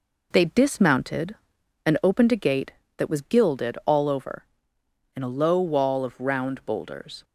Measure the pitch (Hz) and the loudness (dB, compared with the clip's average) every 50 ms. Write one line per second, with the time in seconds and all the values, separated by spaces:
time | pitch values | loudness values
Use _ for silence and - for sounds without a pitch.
0 | _ _ _ _ _ _ - 196 175 160 _ 240 269 285 - - 196 156 135 127 | _ _ _ _ _ _ 2 2 2 4 _ 2 2 2 2 2 4 4 4 2
1 | 123 - - 139 165 185 220 _ _ _ _ _ _ _ _ _ _ 160 156 - | 0 -4 -6 -6 -6 -8 -10 _ _ _ _ _ _ _ _ _ _ 0 0 2
2 | - 185 196 - 240 226 247 202 - 147 135 135 - - _ _ _ _ _ - | 2 0 2 4 2 2 2 0 0 -2 -2 -2 -4 -8 _ _ _ _ _ -8
3 | 139 - 160 143 143 _ - 240 226 175 139 127 127 117 117 - _ - 151 147 | -6 -4 -4 -8 -4 _ 2 4 4 4 0 -2 -4 -6 -6 -4 _ 0 2 2
4 | 143 147 139 135 - - - - _ _ _ _ _ _ _ _ _ _ _ _ | 2 0 -4 -4 -6 -10 -14 -14 _ _ _ _ _ _ _ _ _ _ _ _
5 | _ _ _ 139 135 123 127 139 151 160 175 185 185 170 151 139 135 135 135 131 | _ _ _ -8 -8 -6 -2 0 0 2 2 0 0 0 0 0 0 0 0 -2
6 | 131 123 - - 127 135 139 131 127 135 135 - _ - 110 92 78 76 71 - | -4 -6 -8 -6 -4 -2 -2 -2 -4 -6 -8 -8 _ -6 -4 -4 -6 -10 -14 -14
7 | - - - - _ _ | -14 -16 -18 -20 _ _